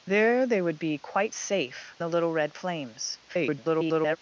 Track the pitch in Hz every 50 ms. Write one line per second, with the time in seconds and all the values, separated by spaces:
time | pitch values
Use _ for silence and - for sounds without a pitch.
0 | _ 180 196 208 220 226 240 247 262 247 233 196 180 170 160 151 170 160 151 139
1 | - - - 190 208 220 - - - - 202 185 139 123 127 - - - - -
2 | 170 170 165 170 170 170 160 160 151 151 - - - 185 175 160 139 120 113 -
3 | - - - - _ - - 180 156 135 151 139 - 165 160 160 165 160 160 160
4 | 160 151 151 -